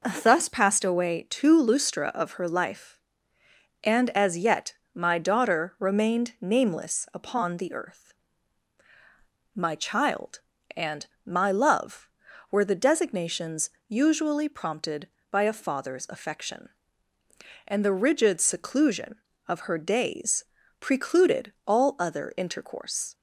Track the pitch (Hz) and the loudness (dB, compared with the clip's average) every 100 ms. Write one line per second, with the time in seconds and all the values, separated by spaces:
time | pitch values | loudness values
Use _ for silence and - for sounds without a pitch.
0 | 240 175 226 294 - - 202 - 190 175 | -6 2 6 6 4 2 2 2 0 0
1 | 175 170 - - 285 330 247 269 - - | -2 -4 -8 0 6 6 6 2 0 -2
2 | 147 - 151 - 175 175 151 - - _ | -4 -4 -6 -4 -2 -2 -2 -6 -20 _
3 | _ _ _ _ _ _ _ _ - 226 | _ _ _ _ _ _ _ _ 0 2
4 | 247 202 202 170 220 196 - _ _ 170 | 2 2 2 2 0 0 -2 _ _ -2
5 | 175 170 165 220 233 165 175 _ 190 202 | 0 0 2 2 2 0 -2 _ 0 2
6 | 214 233 233 _ 185 240 240 165 - - | 2 0 -2 _ 0 2 2 0 -6 -6
7 | - - - 254 175 175 180 - - _ | -6 -14 -6 -4 -4 -4 -6 -8 -12 _
8 | _ _ _ _ _ _ _ _ _ - | _ _ _ _ _ _ _ _ _ -20
9 | - _ _ _ _ 202 170 156 - 208 | -20 _ _ _ _ -4 -4 -4 -4 0
10 | 285 - - - _ _ _ - 160 147 | 0 -2 -10 -18 _ _ _ -6 -6 -6
11 | - _ - 175 196 196 285 208 - - | -12 _ -4 0 2 4 4 2 -2 -16
12 | _ _ - - - 202 202 185 262 330 | _ _ -20 -20 -4 0 0 2 4 4
13 | 330 190 170 - 165 160 - _ _ 214 | 0 -2 -4 -6 -6 -6 -6 _ _ 2
14 | 302 302 302 294 302 - 165 156 - 151 | 2 2 0 -2 -4 -4 -6 -6 -6 -8
15 | - _ _ 196 208 220 - 139 135 127 | -10 _ _ 0 0 -2 -6 -6 -6 -10
16 | - - - 151 - 50 50 _ _ _ | -12 -10 -10 -8 -10 -12 -18 _ _ _
17 | _ _ _ _ - - - 202 202 190 | _ _ _ _ -20 -20 -6 0 0 2
18 | 254 330 220 175 - - - 269 302 180 | 2 4 2 4 -2 -2 -4 2 2 2
19 | - - _ _ - 175 - 165 156 226 | -10 -16 _ _ -8 -6 -4 -4 0 0
20 | 226 - - - - _ _ _ - 262 | 0 -4 -4 -4 -6 _ _ _ -2 -2
21 | - 339 359 - - _ - 220 269 - | 2 4 4 4 -4 _ 0 2 2 0
22 | 175 147 - - 180 - - - - - | -4 -4 -8 -6 -6 -6 -10 -14 -8 -8
23 | - - | -8 -12